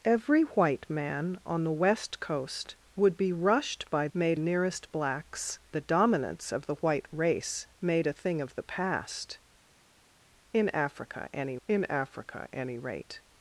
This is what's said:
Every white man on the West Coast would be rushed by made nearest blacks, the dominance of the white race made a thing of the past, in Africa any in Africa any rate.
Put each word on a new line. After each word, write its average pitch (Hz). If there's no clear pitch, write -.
Every 240
white 175
man 151
on 165
the 160
West 196
Coast -
would 190
be 190
rushed 196
by 147
made 165
nearest 175
blacks, 147
the 151
dominance 165
of 143
the 147
white 151
race -
made 165
a 143
thing 170
of 131
the -
past, -
in 214
Africa -
any 135
in 202
Africa -
any 127
rate. 120